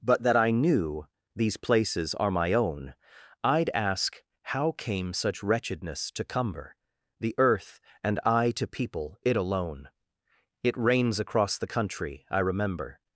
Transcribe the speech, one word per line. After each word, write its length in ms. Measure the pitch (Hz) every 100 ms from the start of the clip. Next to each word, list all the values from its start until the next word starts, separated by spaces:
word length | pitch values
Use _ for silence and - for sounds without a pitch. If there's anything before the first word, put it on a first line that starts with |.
But 220 | 110 120
that 140 | 120 113
I 140 | 113
knew 560 | 113 160 131 80 76 76 _ _
these 220 | 104 110 -
places 580 | - 113 110 - 80
are 160 | - 104
my 220 | 90 85
own, 420 | 107 101 71 67 - _ - - _
I'd 260 | 123 156 165
ask 500 | - 104 95 - - _ _
how 280 | - 135 156
came 400 | - 117 95 90
such 300 | 85 110 -
wretchedness 680 | 101 113 - 82 85 73 -
to 120 | -
cumber 520 | 104 127 120 76 69 _ _ _ _ _
The 160 | 117 -
earth, 420 | 131 104 - - _ -
and 160 | 104 104
I 260 | 113 117 120
to 140 | 113
people 520 | 135 - 120 82 76 -
it 160 | 123 117
alone. 520 | 92 95 85 71 69 _ _ _ _ _ _ _
It 140 | 123 123
rains 420 | 117 127 123 101
across 380 | 104 113 101 -
the 100 | 104
country 580 | 120 104 - 78 67 _
I 80 | 95
remember. 600 | 95 92 104 82 65 - _